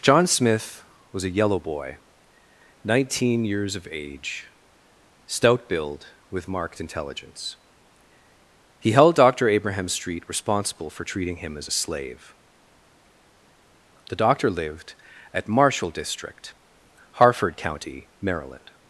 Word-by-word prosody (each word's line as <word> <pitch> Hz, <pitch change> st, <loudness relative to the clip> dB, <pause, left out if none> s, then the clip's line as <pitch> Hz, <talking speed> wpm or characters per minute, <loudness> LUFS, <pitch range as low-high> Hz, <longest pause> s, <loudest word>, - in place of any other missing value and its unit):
John 150 Hz, +6 st, +7 dB
Smith 115 Hz, -10 st, +2 dB, 0.3 s
was 95 Hz, -, -6 dB
a 95 Hz, -, -2 dB
yellow 100 Hz, 0 st, +2 dB
boy, -, -, -8 dB, 0.8 s
nineteen 125 Hz, 0 st, +1 dB
years 100 Hz, -1 st, -3 dB
of 95 Hz, -, -11 dB
age, 70 Hz, -2 st, -8 dB, 0.8 s
stout 120 Hz, 0 st, +3 dB
build, 75 Hz, -1 st, -5 dB, 0.2 s
with, 95 Hz, -1 st, -7 dB
marked 90 Hz, -3 st, -6 dB
intelligence. -, -, -9 dB, 1.2 s
He 110 Hz, -, +1 dB
held 150 Hz, +5 st, +9 dB
Doctor 125 Hz, -3 st, +6 dB
Abraham 100 Hz, -3 st, +1 dB
Street 90 Hz, -1 st, -4 dB
responsible 100 Hz, +4 st, -2 dB
for -, -, -11 dB
treating 90 Hz, -3 st, -5 dB
him 80 Hz, -3 st, -10 dB
as 75 Hz, -1 st, -10 dB
a -, -, -12 dB
slave. -, -, -4 dB, 1.7 s
The -, -, -5 dB
doctor -, -, +4 dB
lived 75 Hz, +1 st, -8 dB, 0.4 s
at -, -, -3 dB
Marshall 130 Hz, -5 st, +4 dB
District, -, -, -8 dB, 0.6 s
Harford 120 Hz, 0 st, +5 dB
county, 65 Hz, -1 st, -8 dB
Maryland. 75 Hz, -10 st, -6 dB
100 Hz, 115 wpm, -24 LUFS, 85-120 Hz, 1.7 s, held